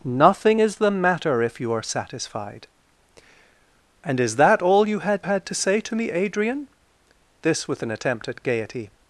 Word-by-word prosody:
"Nothing 185 - +4
is 220 -2 +2
the 210 -1 +2
matter, 180 -9 +1
if 115 0 -3
you 115 -2 -3
are 110 - -3
satisfied." - - -8 1.3
"And 135 -2 -3
is 120 -3 0
that 215 -3 +6
all 200 +4 +5
you 210 -1 -2
had 200 0 -2
had 195 +1 -3
to 200 - -7
say 200 +4 +1
to 230 - -7
me, 230 0 -3
Adrian?" 210 +9 -2 0.7
This 160 -1 0
with 140 - -6
an 115 - -5
attempt 110 +1 -4
at 130 - -10
gaiety. 115 -1 -4
180 Hz, 170 wpm, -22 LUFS, 125-210 Hz, 1.3 s, that